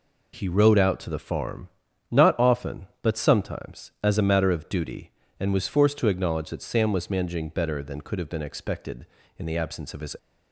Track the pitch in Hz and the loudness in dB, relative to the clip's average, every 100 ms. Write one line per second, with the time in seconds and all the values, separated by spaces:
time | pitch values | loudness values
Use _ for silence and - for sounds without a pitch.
0 | _ _ _ - 95 92 110 104 95 - | _ _ _ -6 -2 6 6 6 4 0
1 | - 76 - 80 60 50 - _ _ _ | -6 -8 -4 -4 -4 -8 -14 _ _ _
2 | _ 120 165 - 127 120 76 50 92 _ | _ 4 4 6 2 2 -2 -8 -14 _
3 | 113 - - 113 - - - - - _ | -2 2 4 4 2 -10 -10 -18 -20 _
4 | 104 104 101 98 95 85 - 92 73 60 | 0 2 4 4 4 0 -2 -4 -2 -8
5 | 87 _ _ _ 98 98 - 147 143 143 | -14 _ _ _ -2 -2 0 2 2 2
6 | 113 92 90 80 80 78 - 117 107 95 | -2 0 -2 -2 -4 -10 -4 0 0 0
7 | - 95 90 85 78 90 80 73 71 71 | -2 -2 -2 -4 -4 -4 -2 -4 -6 -10
8 | - 95 80 80 73 - - 87 - 60 | -6 -6 -4 -6 -6 -8 -6 -6 -8 -12
9 | 78 _ _ - 80 82 80 - 73 76 | -14 _ _ -10 -4 -4 -4 -8 -12 -10
10 | 73 - _ _ _ | -10 -12 _ _ _